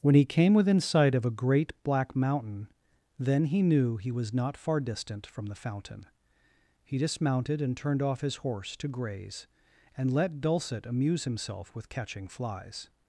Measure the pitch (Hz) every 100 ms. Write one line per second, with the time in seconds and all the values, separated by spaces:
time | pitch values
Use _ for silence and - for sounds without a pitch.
0 | 143 143 139 - 180 214 196 190 - 165
1 | 139 131 120 110 123 139 156 - 143 135
2 | 131 131 131 143 110 101 107 _ _ _
3 | _ - 131 139 156 190 185 147 123 113
4 | 117 120 110 123 127 - - 156 123 107
5 | - 104 - - 104 104 120 101 - 101
6 | 95 _ _ _ _ _ _ _ _ 131
7 | 156 - 151 131 123 147 135 123 147 139
8 | 139 135 143 - 139 107 92 - 147 123
9 | 117 98 98 - - _ _ _ _ -
10 | 131 131 185 147 156 170 - 113 120 123
11 | 143 170 135 113 - 95 92 117 - -
12 | 107 101 95 - 120 95 90 - - _